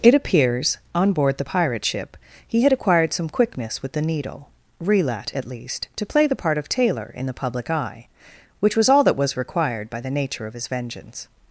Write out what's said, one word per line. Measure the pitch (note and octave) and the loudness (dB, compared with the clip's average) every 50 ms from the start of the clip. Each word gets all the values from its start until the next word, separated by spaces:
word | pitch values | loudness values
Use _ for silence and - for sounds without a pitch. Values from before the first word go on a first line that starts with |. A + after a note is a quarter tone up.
| - | 10
It | A#3 B3 | 8 8
appears, | C#4+ - - - D#3+ C3 B2 A#2+ B2 - - - - _ _ - | 8 2 2 2 2 4 2 0 -2 -2 -4 -6 -6 _ _ -2
on | E3+ F#3+ G3+ | 0 2 2
board | F#3 D#3 C#3+ C#3 C3+ | 2 2 2 2 0
the | - C#3 | -2 -6
pirate | - - F#3 E3+ C#3 A#2+ - - | -4 -2 0 0 0 -2 -4 -4
ship | - - G#2 - - - - _ - - - _ | -4 -4 -4 -8 -10 -14 -20 _ -20 -20 -20 _
he | _ - A3+ A#3+ | _ 0 2 4
had | C#4 | 4
acquired | C4 - - G3+ F3 E3+ D#3+ D#3 | 2 2 2 2 4 4 4 2
some | - - E3 | -2 -4 -4
quickness | D#3 - - - - - C3+ A2+ A2+ - - | -4 0 0 0 0 0 -8 -8 -8 -8 -8
with | - - | -8 -4
the | - D#3 | -2 -2
needle | D3+ D#3+ D#3+ D3+ C#3 - C#2+ - C#3 _ _ _ _ _ _ _ | -2 0 -2 -4 -6 -8 -10 -12 -18 _ _ _ _ _ _ _
relat, | E3 F#3 G#3 G3+ E3 C3 A#2 G2+ G2+ - - | 0 2 2 4 2 2 -2 -4 -6 -6 -6
at | C#3+ - A#2 | -6 -6 -6
least, | C3 A2+ A#2 A#2+ - - - _ _ | -10 -12 -10 -10 -10 -10 -10 _ _
to | - G#3 | -8 -8
play | - - D4+ D4+ | 0 2 2 2
the | C#4 C4+ | 2 0
part | - - E3 D3+ D3+ | 0 0 0 0 0
of | D3 - | -2 -4
tailor | - - B3+ A3+ D3 A2+ G#2 - - | 0 0 2 2 0 -2 -6 -8 -8
in | - C3 | -6 -6
the | C3 | -6
public | B2 - - B2+ B2 B2 A#2+ - | -4 -4 -6 -4 -4 -4 -4 -2
eye, | E3 D#3 B2+ G2+ - - - _ _ _ - - - - _ _ _ _ | -4 -2 -4 -6 -10 -14 -20 _ _ _ -20 -20 -20 -20 _ _ _ _
which | - G#3 - | 0 2 4
was | A3+ G#3+ C4 | 4 4 6
all | C4+ C#4+ C4+ | 6 6 6
that | G3 - | 4 2
was | - C#3 C#3 - C3 | 2 0 0 0 -6
required | B2+ - - F3 D#3+ C3 A#2+ A2 G#2+ A2+ | -8 -4 -2 -2 0 0 -2 -6 -8 -8
by | - A#2 | -8 -8
the | A#2+ C3 | -6 -2
nature | C#3 C#3+ C#3 C3+ - - A2+ | -2 -2 -2 -4 -6 -8 -8
of | A2 | -10
his | A2 A#2+ - | -8 -10 -8
vengeance. | - C3 B2 A#2+ A#2 - - - A2+ A2 - - _ _ _ _ _ | -6 -6 -6 -6 -8 -10 -12 -14 -14 -16 -16 -18 _ _ _ _ _